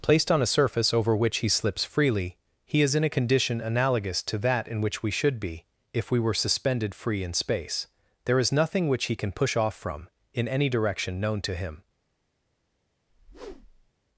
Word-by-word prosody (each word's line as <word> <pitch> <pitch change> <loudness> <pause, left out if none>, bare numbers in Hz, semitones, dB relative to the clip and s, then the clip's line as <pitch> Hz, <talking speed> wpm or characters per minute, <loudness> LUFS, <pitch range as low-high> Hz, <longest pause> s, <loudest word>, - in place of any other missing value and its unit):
Placed 155 +3 +4
on 160 -4 +4
a 125 - +2
surface 115 -2 +3
over 115 -1 +3
which 115 0 +1
he 110 - -1
slips 100 0 +2
freely, 100 - 0 0.3
he 150 - +2
is 145 0 +3
in 155 - +2
a 155 - +3
condition 130 -3 +1
analogous 115 -5 0
to 110 - -3
that 125 +1 0
in 115 -2 -5
which 105 +1 -3
we 105 - -1
should 130 +2 +1
be 85 -5 -8 0.3
if - - -4
we 125 -1 +2
were 115 -3 0
suspended 110 -1 0
free 105 -5 -3
in 85 -1 -7
space. 80 - -2 0.4
There 125 +1 +3
is 120 - +3
nothing 160 +4 +1
which 130 -3 +1
he 115 - -2
can 105 -3 -5
push 120 +6 0
off 110 -5 0
from 80 +1 -9 0.3
in 120 -2 -2
any 135 +2 +1
direction 105 -5 -1
known 105 -1 -2
to 95 -2 -3
him. 85 -4 -9
115 Hz, 185 wpm, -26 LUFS, 100-130 Hz, 0.4 s, Placed